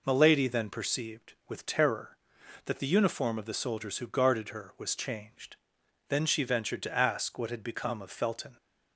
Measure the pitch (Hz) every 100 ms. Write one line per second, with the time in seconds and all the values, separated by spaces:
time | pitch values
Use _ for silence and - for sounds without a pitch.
0 | - 131 156 143 131 117 107 - 104 -
1 | 113 110 - _ _ 110 - - 151 107
2 | - - _ _ - - - 139 139 190
3 | 196 - 123 110 107 104 127 110 104 -
4 | 120 - 131 117 107 107 95 - 107 -
5 | - 110 107 - - - _ _ _ _
6 | _ 143 156 - 123 120 107 117 - 143
7 | 127 104 - - 113 120 110 - 117 110
8 | 95 - 117 113 131 120 _ _ _